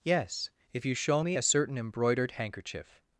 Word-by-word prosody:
"Yes, 175 -2 0 0.2
if 125 -1 -5
you 130 -1 -1
show 150 +4 +2
me 175 +3 0
a - - 0
certain 145 -2 +4
embroidered 120 +2 0
handkerchief." 110 -3 -9
130 Hz, 170 wpm, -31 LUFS, 120-150 Hz, 0.2 s, certain